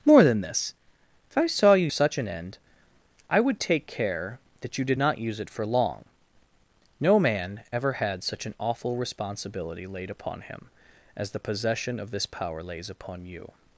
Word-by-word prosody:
"More 295 Hz, -4 st, +11 dB
than 110 Hz, -4 st, +5 dB
this, 90 Hz, -, -1 dB, 0.6 s
if -, -, -15 dB
I 310 Hz, -, +5 dB
saw 205 Hz, -11 st, +8 dB
you 185 Hz, -4 st, +5 dB
such 145 Hz, +1 st, +2 dB
an -, -, -2 dB
end, 90 Hz, -1 st, -9 dB, 0.7 s
I 205 Hz, -, +5 dB
would 245 Hz, -1 st, +2 dB
take 165 Hz, -5 st, +1 dB
care 110 Hz, +7 st, -4 dB, 0.2 s
that -, -, -7 dB
you 135 Hz, -, 0 dB
did 130 Hz, 0 st, +1 dB
not 145 Hz, +1 st, +2 dB
use 110 Hz, -1 st, -5 dB
it -, -, -7 dB
for 110 Hz, -, -5 dB
long. 120 Hz, +2 st, 0 dB, 1.0 s
No 195 Hz, +9 st, +7 dB
man 105 Hz, -, 0 dB
ever 135 Hz, +3 st, 0 dB
had 95 Hz, -5 st, -3 dB
such -, -, -3 dB
an 110 Hz, -, -8 dB
awful 120 Hz, +2 st, -3 dB
responsibility 100 Hz, -7 st, -6 dB
laid 95 Hz, 0 st, -9 dB
upon 100 Hz, -, -9 dB
him -, -, -15 dB, 0.5 s
as 105 Hz, -1 st, -5 dB
the 105 Hz, -, -6 dB
possession 115 Hz, +3 st, -2 dB
of 105 Hz, +1 st, -10 dB
this 100 Hz, -, -1 dB
power 80 Hz, -1 st, -7 dB
lays 85 Hz, 0 st, -9 dB
upon 95 Hz, -2 st, -13 dB
you. 90 Hz, -2 st, -14 dB
110 Hz, 185 wpm, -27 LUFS, 95-135 Hz, 1.0 s, More